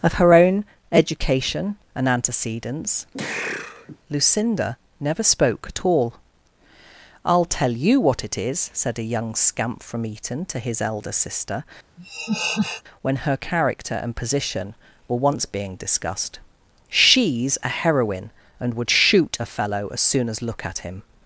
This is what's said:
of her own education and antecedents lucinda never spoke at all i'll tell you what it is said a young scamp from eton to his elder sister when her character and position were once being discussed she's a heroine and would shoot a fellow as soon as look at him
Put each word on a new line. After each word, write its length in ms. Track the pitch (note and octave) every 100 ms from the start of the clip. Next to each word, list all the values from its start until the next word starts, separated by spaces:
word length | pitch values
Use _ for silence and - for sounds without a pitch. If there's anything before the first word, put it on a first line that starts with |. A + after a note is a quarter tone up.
of 100 | E3+
her 200 | - F3
own 320 | E3+ F3+ G3 G#3 _ _
education 800 | - D#3+ D#3 - C3+ - D3+ F#3+ G#3 _
and 140 | - C3
antecedents 960 | B2 - - A#2 A2+ A#2 D3 A3 - - - - - - - - - - - _
lucinda 680 | C#3+ - G3+ A3+ G3 G2+ B2+ _ _
never 200 | C#3+ E3
spoke 460 | A3 - C#3 - -
at 180 | -
all 280 | F#3+ E3 A#2 - _ _ _ _ _ - - - - -
i'll 200 | - F3
tell 280 | E3+ - C3
you 260 | A#2 D#3+ C4+
what 240 | E3 A#2
it 140 | - -
is 340 | G#2+ F3 -
said 260 | - B2+ A#2
a 140 | A2+
young 240 | A#2 A2+
scamp 480 | A2 - - A#2 -
from 220 | - A#2
eton 400 | A2+ G#2+ - C3
to 140 | F#3 B2
his 220 | A#2+ A2+
elder 300 | A2 A2 -
sister 540 | - - - - G#2+ - - _ - F3+ - - G#3+ - - - - - -
when 260 | C#3 C3+ D3+
her 80 | C3+
character 600 | - E3+ C#3 - - A2+
and 200 | - A2+
position 580 | A#2 C#3+ - G2+ F#2+ - - _ -
were 80 | B2
once 260 | C#3 D3
being 320 | - G2+ G2 F#2
discussed 640 | - - E2+ - - - - _ _ _ _
she's 680 | - - C4 A3 A#2+ C3 -
a 60 | B2
heroine 640 | - E3+ C#3+ A2 F#2 G2+ - _ _
and 160 | B2
would 160 | A2+ A#2
shoot 460 | - - G3+ D3+ -
a 80 | A#2+
fellow 440 | - G#2 G2+ G#2
as 80 | -
soon 300 | - C3+ A#2
as 120 | A2
look 220 | A#2 -
at 140 | - -
him 260 | F2 F#2 - _